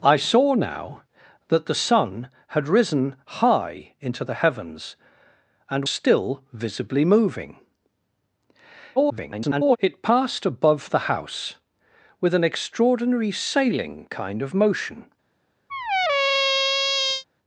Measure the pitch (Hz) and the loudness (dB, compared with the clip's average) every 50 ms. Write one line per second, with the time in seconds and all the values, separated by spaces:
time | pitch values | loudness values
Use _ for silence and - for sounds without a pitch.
0 | - 139 151 139 - - - 240 277 285 269 233 131 82 73 76 80 - 147 - | 6 4 4 4 2 2 4 4 4 4 2 2 0 -2 -4 -8 -10 -12 -14 -16
1 | _ _ _ _ - - _ _ _ _ 160 165 - - 151 - - - 240 220 | _ _ _ _ -20 -20 _ _ _ _ 0 0 0 -2 -4 -2 0 2 4 2
2 | 139 98 95 110 123 - _ _ _ _ - 156 139 143 175 240 220 - 151 139 | 2 0 -4 -8 -10 -12 _ _ _ _ -2 -2 0 4 2 2 4 4 2 0
3 | 131 139 135 _ _ - - - 226 247 208 127 90 80 80 78 76 - _ _ | 0 0 -2 _ _ -18 -2 2 4 4 4 2 0 -4 -10 -12 -16 -18 _ _
4 | 143 131 117 - 131 - 117 - - 165 131 113 90 82 78 78 - - - _ | -6 -6 -6 -4 -6 -6 -2 2 2 0 0 0 -12 -12 -12 -14 -14 -16 -16 _
5 | _ _ _ _ _ _ _ _ _ _ _ _ _ - 139 139 139 131 - - | _ _ _ _ _ _ _ _ _ _ _ _ _ -4 -4 -4 -2 -4 -6 0
6 | - 269 208 123 95 104 139 - _ _ - 107 117 110 - - 120 - 131 139 | 2 4 4 4 2 -4 -6 -8 _ _ -10 -6 -6 -6 -4 -6 -6 -2 0 2
7 | 151 175 202 226 226 180 - - 76 71 73 - _ _ _ _ _ _ _ _ | 4 4 4 4 4 2 -2 -6 -12 -12 -16 -20 _ _ _ _ _ _ _ _
8 | _ _ _ _ _ _ _ _ _ _ _ _ - - - - - - - 262 | _ _ _ _ _ _ _ _ _ _ _ _ -20 -20 -20 -20 -20 -4 0 2
9 | 294 294 247 - - 143 - 214 - - 285 294 285 285 247 - - 185 - _ | 2 2 0 -4 -10 -8 -8 -4 -2 0 0 2 2 2 2 2 2 -2 -2 _
10 | - - 233 254 269 247 - - - 190 127 - - 156 156 143 - - - 117 | 0 2 2 2 2 -2 -6 -4 -4 -4 -2 2 4 4 4 2 -2 -2 -2 -2
11 | - - 127 82 76 - - - - - - _ _ _ _ _ _ _ _ _ | 0 0 -4 -4 -4 -10 -12 -12 -12 -12 -14 _ _ _ _ _ _ _ _ _
12 | _ _ _ _ - 175 170 180 170 165 - - - - - - 233 247 254 226 | _ _ _ _ -2 0 2 2 2 0 -2 -4 -8 -8 0 2 2 2 2 2
13 | 240 247 247 240 220 208 - - - - - 277 269 247 180 120 87 73 76 - | 0 -2 0 0 -2 -2 -4 -4 -8 -2 0 0 2 2 0 0 -4 -6 -10 -14
14 | - _ - - 107 95 101 110 139 139 160 190 214 214 - - - - 80 73 | -14 _ -10 -8 -8 -6 -4 -6 -6 -2 2 2 2 2 2 0 -4 -10 -12 -14
15 | - _ _ _ _ _ _ _ _ _ _ _ _ _ 1077 1077 988 880 784 762 | -20 _ _ _ _ _ _ _ _ _ _ _ _ _ -12 -10 -6 -4 -2 0
16 | 740 659 571 554 554 554 554 554 539 539 539 539 539 539 539 554 554 539 554 539 | 0 0 0 0 2 0 0 0 0 0 0 0 0 0 -2 -2 -2 -2 -2 -2
17 | 539 539 539 539 539 _ _ _ _ | -2 -2 -4 -6 -10 _ _ _ _